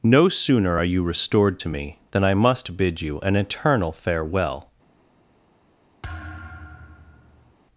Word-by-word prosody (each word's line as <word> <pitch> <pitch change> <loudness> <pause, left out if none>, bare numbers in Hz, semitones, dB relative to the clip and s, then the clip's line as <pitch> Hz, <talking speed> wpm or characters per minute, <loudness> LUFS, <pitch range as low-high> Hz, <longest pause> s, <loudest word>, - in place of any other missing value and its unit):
No 135 +10 +6
sooner 105 - +2
are 85 - +1
you 90 +1 0
restored 95 +3 +1
to 85 - -7
me, 70 -2 -9
than 100 -1 +1
I 95 0 +3
must 125 -3 +1
bid 90 -3 -1
you 75 -2 -7
an 100 +1 0
eternal 100 - 0
farewell. 80 +2 -4
95 Hz, 115 wpm, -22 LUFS, 85-105 Hz, -, No